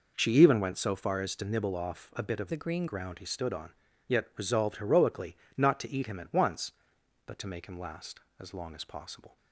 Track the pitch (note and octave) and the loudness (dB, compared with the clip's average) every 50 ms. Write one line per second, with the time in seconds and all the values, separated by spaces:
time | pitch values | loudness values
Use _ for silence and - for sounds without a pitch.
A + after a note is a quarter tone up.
0 | _ _ _ - - A#2+ A2+ C3+ E3+ D#3 B2 G#2+ G2 F#2 G2 - - A2+ G2 - | _ _ _ -2 0 4 10 10 10 10 10 4 2 -2 -2 -2 -2 -2 -2 0
1 | - G2+ F#2+ F#2+ F#2+ F#2+ - - G2+ G2+ A2+ A2+ G2+ G2 F#2 F2 F2 F2+ E2+ - | -2 -2 0 0 -2 -4 -6 -6 -4 -2 -2 0 0 0 -2 -2 -4 -4 -6 -8
2 | - - - - G#2+ G#2 A2+ G#2 G2+ F2 E3 D3 - E3 E3+ F3 F3 D#3+ - F#2+ | -14 -10 -8 -8 -4 -4 -4 -4 -4 -6 -6 -6 -4 -6 -4 -4 -4 -4 -6 -6
3 | F#2 F#2 E2+ - G2 - - - B2+ B2 G2+ D#2+ D#2 D#2 - _ _ _ _ _ | -6 -8 -10 -12 -10 -12 -6 -4 -2 -2 -2 -4 -8 -12 -18 _ _ _ _ _
4 | _ - B2+ A2+ - - _ - G2+ F#2+ A#2+ A2 G#2+ G#2 - - G#2 G#2 C3+ F3+ | _ 0 0 0 0 -2 _ -8 -4 0 2 2 2 2 -2 -4 0 4 4 4
5 | D#3 A#2+ - - F#2 F2 - _ _ _ _ - C3+ C#3 C3+ - - - C#3+ C3+ | 4 4 0 -6 -10 -10 -12 _ _ _ _ 2 2 2 2 0 -8 -6 -6 -6
6 | C3 G#2+ G2+ F2+ F2 - - F#3 E3+ G#2 D#2+ - - - _ _ _ _ _ _ | -6 -6 -8 -10 -10 -2 2 2 2 2 0 -4 -12 -12 _ _ _ _ _ _
7 | _ _ _ _ _ - - - - G2 F2+ F2 - - F2+ F2 F2+ D#2+ D#2 D#2+ | _ _ _ _ _ -14 -12 -10 -8 -8 -8 -8 -10 -12 -10 -8 -8 -10 -10 -12
8 | - - - - _ _ _ _ F#2+ - - F#2 E2+ E2 D#2 D#2+ - - - D#2 | -14 -16 -16 -18 _ _ _ _ -16 -12 -10 -10 -10 -10 -10 -14 -14 -12 -12 -12
9 | D#2 - - - - - _ _ _ _ | -12 -12 -16 -18 -18 -20 _ _ _ _